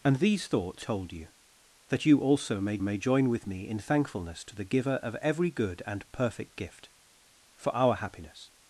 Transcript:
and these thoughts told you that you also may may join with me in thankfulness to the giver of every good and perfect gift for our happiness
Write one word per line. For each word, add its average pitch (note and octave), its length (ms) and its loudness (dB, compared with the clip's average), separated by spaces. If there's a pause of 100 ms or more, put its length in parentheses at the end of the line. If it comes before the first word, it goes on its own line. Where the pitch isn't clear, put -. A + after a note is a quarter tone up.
and C3+ 140 6
these G3 300 2
thoughts F#2 360 -2
told F#2+ 320 -4
you D#2+ 160 -12 (600)
that C3+ 160 0
you D3 140 8
also C3+ 400 2
may G#2 200 -2
may G2+ 180 -2
join B2+ 320 4
with A#2 180 0
me F#2+ 200 -8
in A2 120 -4
thankfulness G#2 640 -2
to - 100 -18
the G2+ 100 -8
giver C3 300 0
of A#2+ 220 -6
every D#3 320 0
good G2 380 -2
and G2+ 260 -6
perfect - 420 -4
gift - 340 -12 (680)
for - 200 -4
our B2 200 4
happiness - 560 -12 (180)